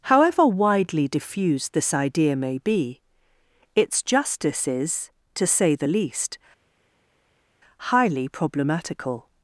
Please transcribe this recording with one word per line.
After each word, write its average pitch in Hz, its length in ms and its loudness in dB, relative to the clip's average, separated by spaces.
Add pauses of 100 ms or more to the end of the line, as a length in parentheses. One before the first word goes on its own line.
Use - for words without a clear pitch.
However 311 420 4
widely 196 640 2
diffused 151 640 -2
this - 200 -2
idea 143 420 0
may 131 220 -4
be, 143 440 -2 (760)
its - 260 2
justice - 680 -2
is, 131 440 -4 (240)
to 185 120 0
say 170 280 2
the 143 120 -2
least, 170 520 -2 (1400)
highly 170 500 0
problematical. 143 1040 -4 (140)